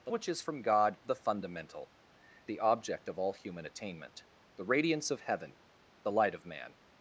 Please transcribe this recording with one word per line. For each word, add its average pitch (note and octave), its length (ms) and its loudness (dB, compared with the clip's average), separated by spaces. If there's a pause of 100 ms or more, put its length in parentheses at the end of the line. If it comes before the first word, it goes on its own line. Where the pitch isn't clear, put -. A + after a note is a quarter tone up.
The - 80 -6
which A3 180 -2
is E3 120 -2
from D3 220 -6
God G#2+ 440 4
the C3 100 0
fundamental. F2 760 -4 (540)
The G#2+ 140 -4
object A2 500 2
of F2 80 -8
all F#2+ 160 0
human F2 320 -10
attainment, E2 600 -12 (300)
the F#2+ 100 -8
radiance D3+ 440 2
of C#3 120 -2
heaven, E2 360 -4 (460)
the G#2 80 0
light G2+ 240 4
of E2 100 -14
man. D2 300 -10 (260)